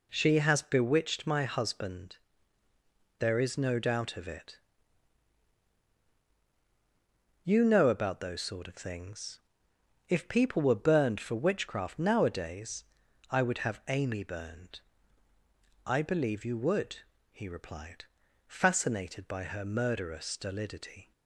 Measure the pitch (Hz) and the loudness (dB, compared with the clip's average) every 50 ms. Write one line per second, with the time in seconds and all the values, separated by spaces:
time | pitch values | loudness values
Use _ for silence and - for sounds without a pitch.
0 | _ _ - - - 156 156 156 147 156 151 139 - _ - 131 120 117 143 160 | _ _ -6 2 4 6 6 6 6 4 4 4 2 _ 2 2 4 4 4 2
1 | 160 - - - - 156 151 147 139 - - 135 113 104 - _ 110 95 92 90 | 2 0 -6 -6 -2 -2 0 0 0 -2 -2 -2 -2 -2 -4 _ -6 -6 -6 -10
2 | 90 92 - _ _ _ _ _ _ _ _ _ _ _ _ _ _ _ _ _ | -12 -16 -18 _ _ _ _ _ _ _ _ _ _ _ _ _ _ _ _ _
3 | _ _ _ _ 117 113 113 117 131 123 - 147 135 131 123 120 110 123 120 117 | _ _ _ _ 2 2 4 4 2 0 0 -2 0 0 0 0 0 0 0 0
4 | 113 - - - 82 85 80 - - - - _ _ _ _ _ _ _ _ _ | -2 -4 -8 -10 -10 -10 -10 -10 -14 -20 -20 _ _ _ _ _ _ _ _ _
5 | _ _ _ _ _ _ _ _ _ _ _ _ _ _ _ _ _ _ _ _ | _ _ _ _ _ _ _ _ _ _ _ _ _ _ _ _ _ _ _ _
6 | _ _ _ _ _ _ _ _ _ _ _ _ _ _ _ _ _ _ _ _ | _ _ _ _ _ _ _ _ _ _ _ _ _ _ _ _ _ _ _ _
7 | _ _ _ _ _ _ _ _ _ 170 202 226 233 226 220 202 156 123 107 101 | _ _ _ _ _ _ _ _ _ 2 4 6 6 8 8 8 8 6 6 4
8 | 110 98 90 - 95 90 87 87 - - 101 90 87 90 - - - 95 90 87 | 0 -4 -2 -4 -6 -8 -6 -8 -8 -8 -8 -10 -10 -12 -14 -12 -10 -10 -8 -8
9 | 90 98 107 - - - - _ _ _ _ _ _ _ _ _ _ _ _ _ | -10 -12 -12 -12 -14 -14 -14 _ _ _ _ _ _ _ _ _ _ _ _ _
10 | _ _ 180 160 - _ - 240 254 254 - 165 147 135 120 104 - 156 156 151 | _ _ -2 -2 -2 _ 2 2 2 4 2 2 4 4 4 4 4 4 6 6
11 | 143 123 107 98 - - 120 110 135 180 202 - - - - 107 92 - - - | 4 2 0 -2 -4 -6 -6 0 0 0 0 0 -6 -6 -4 -6 -6 -6 -4 -2
12 | 160 196 226 233 175 123 - 95 85 82 87 98 110 - - - - _ _ _ | 0 2 4 4 4 2 2 -2 -6 -6 -8 -10 -10 -10 -12 -12 -14 _ _ _
13 | _ _ _ _ _ _ - 131 127 120 117 - - 120 101 - _ - 135 139 | _ _ _ _ _ _ 0 0 0 0 -2 -2 -2 -4 -4 -4 _ -4 -2 -2
14 | 143 127 113 104 95 - 90 85 82 80 80 82 90 - - - _ _ _ _ | 0 -2 -2 -4 -6 -6 -8 -8 -8 -10 -12 -16 -18 -18 -20 -20 _ _ _ _
15 | _ _ _ _ _ _ _ _ _ _ _ _ _ _ _ _ _ - 123 143 | _ _ _ _ _ _ _ _ _ _ _ _ _ _ _ _ _ -2 0 0
16 | 156 - 190 175 135 113 107 104 - 117 120 113 120 156 202 185 - - - - | 0 0 -2 0 0 -2 -2 -4 -4 -6 -4 0 0 0 0 0 -2 -6 -10 -18
17 | - _ _ _ _ _ _ - 107 92 87 80 - - 95 78 78 80 85 _ | -18 _ _ _ _ _ _ -12 -10 -10 -10 -12 -12 -12 -12 -12 -12 -14 -16 _
18 | - _ _ _ _ _ _ _ _ _ - - - 185 180 - - 151 117 98 | -20 _ _ _ _ _ _ _ _ _ -2 2 2 2 2 2 -2 -2 -2 -2
19 | 92 87 - - 92 _ 98 92 92 87 101 104 101 101 104 117 120 123 117 101 | -4 -8 -10 -14 -10 _ -8 -8 -6 -6 -8 -6 -6 -4 -2 -2 0 -2 -2 -4
20 | 92 82 80 78 - - - - - 98 98 104 107 98 - 80 - - - 92 | -6 -8 -8 -10 -10 -10 -10 -8 -8 -8 -6 -6 -8 -8 -10 -14 -16 -16 -18 -20
21 | - _ _ _ _ | -20 _ _ _ _